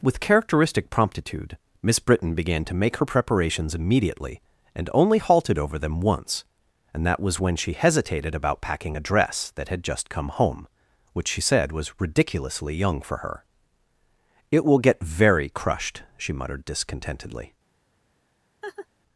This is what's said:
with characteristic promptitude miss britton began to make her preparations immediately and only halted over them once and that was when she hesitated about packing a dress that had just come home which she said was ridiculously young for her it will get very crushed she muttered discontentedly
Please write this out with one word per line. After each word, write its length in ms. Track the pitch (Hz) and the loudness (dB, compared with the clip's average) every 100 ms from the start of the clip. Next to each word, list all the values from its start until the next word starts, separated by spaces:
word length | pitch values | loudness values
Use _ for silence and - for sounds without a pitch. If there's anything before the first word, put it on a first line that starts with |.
with 160 | 131 - | 2 0
characteristic 680 | - 208 - 151 156 - - | 4 4 4 2 4 0 -2
promptitude 680 | - 107 - - - - - _ _ | 0 0 -2 -8 -10 -10 -16 _ _
miss 160 | - 113 | 0 2
britton 340 | - 117 85 | 4 4 4
began 320 | 82 85 80 | 0 0 -2
to 80 | 80 | -2
make 240 | 90 113 - | 0 0 0
her 80 | |
preparations 720 | 147 127 - 104 82 - 78 | 0 0 2 0 2 -2 -4
immediately 680 | 82 82 127 95 - 67 - _ _ _ | -2 2 2 2 -4 -12 -12 _ _ _
and 140 | - 85 | -8 0
only 240 | 131 190 220 | 2 4 2
halted 400 | - 170 - 82 | 2 0 2 -2
over 180 | 73 76 | -2 -4
them 240 | 78 80 | -4 0
once 420 | 98 82 - - - _ _ _ _ | 0 0 -4 -10 -10 _ _ _ _
and 120 | 78 | -2
that 160 | 82 - | 0 0
was 200 | 98 87 | -2 0
when 160 | 92 85 | 0 0
she 160 | - | -4
hesitated 600 | 78 170 156 - 78 78 | 2 2 2 0 -4 -4
about 280 | 76 73 71 | -2 -2 -4
packing 360 | - 76 82 | -6 -6 -6
a 60 | 76 | -8
dress 520 | 73 101 - - - | 0 2 2 -2 -10
that 140 | - - | -10 -6
had 140 | 90 | -6
just 280 | 92 - - | -4 -6 -6
come 180 | - 71 | -6 -6
home 380 | - 104 73 80 _ _ _ _ | 2 2 0 -14 _ _ _ _
which 140 | 87 - | -6 -4
she 120 | - | -4
said 320 | - 127 71 | 2 2 2
was 220 | 80 78 - | -4 -8 -4
ridiculously 760 | 85 - 160 87 65 - 73 | 0 0 0 -2 -6 -6 -6
young 280 | 78 98 73 | 0 0 0
for 160 | - - | -4 -8
her 260 | - - _ _ _ _ _ _ _ _ _ _ _ | -6 -12 _ _ _ _ _ _ _ _ _ _ _
it 140 | 151 | 2
will 160 | 151 139 | 6 6
get 200 | 127 - | 6 4
very 480 | 82 80 107 87 71 | -2 4 6 6 0
crushed 540 | - - - - - - _ | -4 -4 -4 -6 -10 -20 _
she 160 | - | -6
muttered 320 | 71 64 69 | -6 -6 -8
discontentedly 920 | - 73 - - - 67 - 58 58 _ _ _ _ _ _ _ _ _ _ _ 403 - - _ _ | -8 -8 -6 -8 -8 -8 -10 -12 -14 _ _ _ _ _ _ _ _ _ _ _ -14 -14 -20 _ _